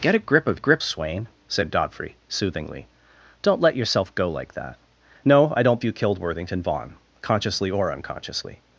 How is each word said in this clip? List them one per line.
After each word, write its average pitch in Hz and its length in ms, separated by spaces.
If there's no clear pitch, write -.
"Get 180 140
a 226 40
grip - 280
of 92 120
grip, 147 280
Swain," 82 460
said 82 240
Godfrey, 80 460
soothingly. 76 600
"Don't 202 180
let 165 160
yourself 110 400
go 90 140
like 67 240
that. - 240
No, 143 320
I 123 60
don't 120 200
you 117 80
killed 101 280
Worthington 87 420
Vaughan, 76 360
consciously 101 480
or 95 200
unconsciously. - 720